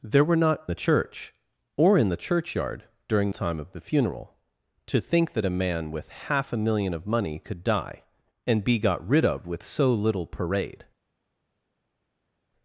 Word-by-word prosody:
There 140 +6 +5
were 170 +1 +3
not 160 -2 +2
the 85 - -2
church - - 0 0.4
or 180 +6 +7
in 110 - +4
the 85 - -1
churchyard 170 -1 -2 0.2
during 100 -2 +2
time 85 -5 -3
of 75 - -11
the - - -12
funeral. - - -1 0.5
To - - +1
think 170 -1 +1
that 110 - -1
a 90 -1 -1
man 85 -4 -1
with 75 -1 -8
half 140 -3 -2
a - - 0
million 105 -4 0
of 80 +4 -8
money 105 -9 -1
could 90 -5 -10
die - - -1 0.4
and 110 -4 +2
be 120 +1 +3
got 90 -6 0
rid 150 +9 +4
of 85 - -1
with 85 -1 -6
so 135 -4 +2
little 105 -6 0
parade! - - -4
105 Hz, 170 wpm, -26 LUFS, 90-140 Hz, 0.5 s, or